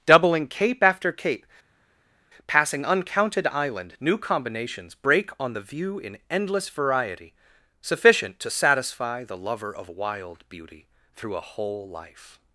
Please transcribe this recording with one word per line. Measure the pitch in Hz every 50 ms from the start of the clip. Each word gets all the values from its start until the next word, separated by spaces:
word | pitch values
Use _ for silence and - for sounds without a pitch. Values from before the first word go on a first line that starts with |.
| _
Doubling | - 160 170 175 175 165 160 151
cape | 131 - - 196 233 247 - 202
after | 190 185 - - 180
cape, | 165 - - 175 123 - _ _ - - _ _ _ _ _ _ _ _ _ _ _ _ _ _ - - _
passing | - - 147 151 - - 139 143
uncounted | - 185 190 180 - - 202 208 220 - - 151
island, | 143 131 143 143 139 113 95 90 87 - _
new | 127 156 202
combinations | 214 - - 190 151 127 120 110 113 120 117 - - 87 85 -
break | _ - 135 147 190 202 - - -
on | 135 123
the | 113 107
view | 101 - 139 151 180 190 202 196
in | - 101 101 - _ _
endless | 160 196 208 185 196 196 190 -
variety, | - 147 143 135 131 131 123 101 90 - 85 82 _ _ _ _ _ _ _ _ _ _
sufficient | - - 175 170 - 233 220 - - 95 92 _
to | - 117
satisfy | - - - 147 139 135 123 - - - 123 120 120 123 127
the | 104 98
lover | 90 92 104 117 107 107 104 98
of | - 101 -
wild | 85 92 101 104 104 101 92 87 85 - - _
beauty | 92 85 82 78 80 78 _ _ _ _ _ _ _
through | - - 110 95
a | 85
whole | - - - - 107 104 104 104 98 98
life. | 87 80 82 82 - - - - - _ _ _